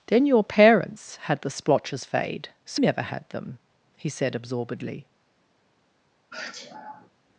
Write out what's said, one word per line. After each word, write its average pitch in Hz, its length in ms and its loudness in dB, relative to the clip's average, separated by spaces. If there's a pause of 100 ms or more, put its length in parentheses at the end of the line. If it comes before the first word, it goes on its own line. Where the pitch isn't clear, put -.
"Then 247 180 4
your 254 180 4
parents 214 720 4
had - 260 -2
the 139 80 -4
splotches - 540 0
fade, - 440 -6 (160)
so - 160 -4
never 185 220 2
had - 300 -10
them," 123 260 -12 (400)
he 156 140 -8
said 127 240 -4
absorbedly. 120 720 -8 (2250)